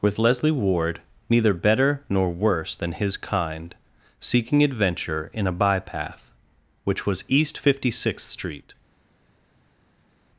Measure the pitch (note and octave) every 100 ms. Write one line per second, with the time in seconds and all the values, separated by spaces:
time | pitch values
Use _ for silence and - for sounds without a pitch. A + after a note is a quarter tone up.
0 | G#2 G2 A#2 B2+ D3+ D3+ G2 F2 E2 E2+
1 | _ _ _ A#2 A2 F2+ G#2 A2 C#3 C#3+
2 | - G2 F#2 F2 G#2 E2+ D#2 - F2 E2
3 | G2+ - - G2 D#2+ D#2+ E2+ - _ _
4 | _ _ - B2 A2+ D3 D3 A#2 G2 F2
5 | - D#2 D#2 A2 G2 F2 G2+ F#2+ - D#2
6 | D#2 - _ _ _ _ _ _ - G2
7 | - F#2 - C3+ D3+ - D3 C3 B2+ -
8 | A2+ - - - F2+ D2 _ - _ _
9 | _ _ _ _ _ _ _ _ _ _
10 | _ _ _